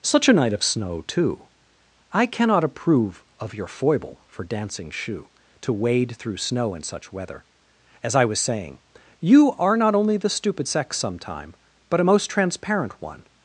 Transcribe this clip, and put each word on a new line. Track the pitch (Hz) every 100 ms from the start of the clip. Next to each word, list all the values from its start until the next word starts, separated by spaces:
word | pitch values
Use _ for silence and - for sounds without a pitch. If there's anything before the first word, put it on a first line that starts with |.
Such | - 285 285
a |
night | 202 120
of | 104
snow | - 120 95 85
too! | - - 143 71 - _ _ _ _ _ _
I | 190
cannot | 233 - 233 196
approve | 156 - - 143 104 87 _ _
of | 107
your | 104 90
foible | - 135 143 135 123 _
for | -
dancing | 85 107 104 - 80
shoe | - - 92 - _ _ _
to | -
wade | 104 117 123 123 117
through | 117 92
snow | - 123 113 87
in |
such | - 92 -
weather. | 95 92 - _ _ _ _ _ _
As | 120
I | 131
was | 120 107
saying, | - 110 80 65 _ - _ _
you | 165 277 294 -
are | 180 226
not | 220 208
only | 214 208
the | 202
stupid | - 208 131 135
sex | 156 143 -
sometime, | 107 87 - 76 76 - _ _ _
but | 170
a |
most | 180 202 -
transparent | - 185 - - 208 113 -
one. | 78 73 _ _